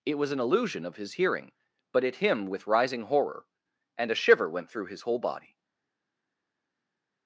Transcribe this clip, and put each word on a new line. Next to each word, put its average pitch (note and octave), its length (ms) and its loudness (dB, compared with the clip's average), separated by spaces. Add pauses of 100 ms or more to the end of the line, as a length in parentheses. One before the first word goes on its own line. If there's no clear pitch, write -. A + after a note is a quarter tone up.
It D3 140 -2
was C#3+ 140 0
an C#3 80 -2
illusion D#3 440 0
of F2 120 -8
his G2+ 180 -10
hearing, B2+ 380 -2 (400)
but B2+ 120 2
it B2+ 120 -2
him D3 320 0
with - 180 -6
rising A#2+ 380 2
horror, A#2 420 0 (500)
and A#2 140 -2
a A2+ 60 0
shiver G#2+ 340 6
went E2+ 220 -6
through G2 160 -8
his F#2 140 -14
whole A#2 180 -2
body. - 380 -6 (1700)